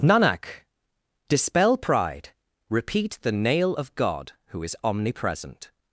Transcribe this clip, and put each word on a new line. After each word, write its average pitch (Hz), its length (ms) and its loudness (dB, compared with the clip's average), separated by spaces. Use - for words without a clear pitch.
Nanak, 165 640 2
dispel 190 480 2
pride, 92 520 -2
repeat 208 500 -2
the 120 100 0
nail 135 440 2
of 139 240 -6
God 78 340 -2
who 82 160 -8
is 82 220 -8
omnipresent. 104 840 -4